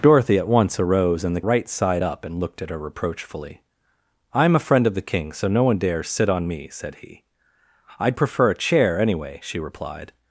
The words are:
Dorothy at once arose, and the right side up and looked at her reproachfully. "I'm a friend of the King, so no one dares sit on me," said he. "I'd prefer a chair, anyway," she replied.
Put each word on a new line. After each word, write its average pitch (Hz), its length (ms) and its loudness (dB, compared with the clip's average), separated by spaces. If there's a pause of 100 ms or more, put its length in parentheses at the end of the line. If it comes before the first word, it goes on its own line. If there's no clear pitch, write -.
Dorothy 139 360 6
at 90 100 0
once 110 320 2
arose, 90 440 2
and 87 120 -2
the 87 100 -4
right 117 240 -2
side 92 340 -2
up 87 240 -4
and 85 160 -8
looked 87 220 -6
at 90 80 -12
her 80 80 -8
reproachfully. 76 800 -10 (720)
"I'm 165 220 4
a 156 40 4
friend 127 280 4
of 101 80 2
the 95 80 -4
King, 80 300 -4
so - 140 -6
no 110 160 2
one 120 140 2
dares 87 320 -2
sit 107 200 0
on 90 180 0
me," 78 220 -8
said - 280 -12
he. - 280 -20 (760)
"I'd 123 180 0
prefer 127 340 2
a 87 60 -2
chair, 104 420 2
anyway," 78 440 -2
she - 160 -8
replied. 76 540 -10 (180)